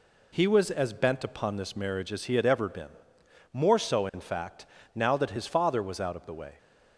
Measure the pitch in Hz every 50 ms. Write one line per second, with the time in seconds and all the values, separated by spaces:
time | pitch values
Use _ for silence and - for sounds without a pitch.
0 | _ _ _ _ _ _ - - 180 196 214 208 185 185 170 151 139 120 104 -
1 | - 127 131 131 - - - - 120 104 101 101 95 - - 101 98 98 95 95
2 | 92 - 104 95 - - 123 120 110 120 135 113 110 92 - 90 78 71 - -
3 | _ _ _ _ _ _ _ - - _ - 123 151 190 233 214 - - 135 107
4 | 98 95 - 92 - - 101 85 85 90 - - - _ - - - _ _ 113
5 | 113 120 139 139 139 117 101 120 - - - 165 170 170 131 117 101 95 92 -
6 | 95 90 87 85 - - 82 80 76 71 71 - _ _ _ _ _ _ _